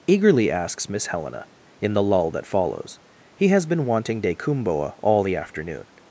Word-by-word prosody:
eagerly 190 Hz, -, +6 dB
asks 90 Hz, -1 st, -3 dB
Miss -, -, -3 dB
Helena, -, -, -7 dB, 0.3 s
in 105 Hz, 0 st, -1 dB
the 100 Hz, -1 st, +3 dB
lull 95 Hz, -5 st, +2 dB
that -, -, -6 dB
follows. -, -, -3 dB, 0.4 s
"He 195 Hz, 0 st, +4 dB
has 195 Hz, -2 st, +4 dB
been 165 Hz, -3 st, 0 dB
wanting 115 Hz, -1 st, -1 dB
daykumboa 115 Hz, -, -2 dB
all 105 Hz, -1 st, +4 dB
the 95 Hz, -1 st, -1 dB
afternoon." 80 Hz, -2 st, -8 dB
110 Hz, 165 wpm, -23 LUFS, 95-150 Hz, 0.4 s, eagerly